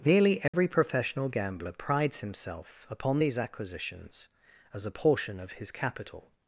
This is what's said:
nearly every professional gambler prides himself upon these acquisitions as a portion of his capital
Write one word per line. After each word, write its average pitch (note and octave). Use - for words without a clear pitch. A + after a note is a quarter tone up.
nearly F#3+
every F3
professional C3+
gambler F#2+
prides C#3+
himself F#2
upon C3
these C#3+
acquisitions F2+
as G2+
a G#2
portion A2
of F#2
his -
capital -